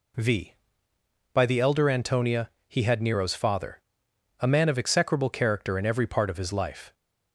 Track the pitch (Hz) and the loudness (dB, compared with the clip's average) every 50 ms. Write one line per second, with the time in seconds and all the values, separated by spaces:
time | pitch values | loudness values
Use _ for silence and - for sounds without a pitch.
0 | _ _ _ - 110 123 117 92 - - _ _ _ _ _ _ _ _ _ _ | _ _ _ -2 0 0 0 0 -4 -10 _ _ _ _ _ _ _ _ _ _
1 | _ _ _ _ _ _ _ 135 127 120 127 120 123 139 147 151 147 143 131 127 | _ _ _ _ _ _ _ 2 4 4 2 2 2 2 2 2 2 2 2 0
2 | 120 - 131 123 120 120 120 117 113 - _ _ _ _ - 135 104 120 120 107 | -2 0 0 0 0 0 0 -2 -4 -6 _ _ _ _ -2 0 2 2 0 2
3 | 113 113 110 101 92 90 - - - 110 101 95 - 57 - _ _ _ _ _ | 0 0 0 0 -2 -2 -4 -2 0 0 0 -2 -6 -8 -12 _ _ _ _ _
4 | _ _ _ _ _ _ _ _ - 127 139 151 165 160 139 123 117 - - 175 | _ _ _ _ _ _ _ _ 0 2 2 2 2 2 0 -2 -2 0 0 0
5 | 170 - 165 143 135 127 - - 131 113 107 104 _ - 95 95 98 110 113 127 | 2 0 0 0 0 -4 0 0 0 0 0 -2 _ -4 -2 0 0 0 0 0
6 | 120 - - 117 107 98 87 90 95 87 101 101 92 76 65 - - - _ _ | -2 0 0 0 0 0 -2 -6 -6 -4 -2 -4 -4 -4 -8 -14 -20 -20 _ _
7 | _ _ _ _ _ _ | _ _ _ _ _ _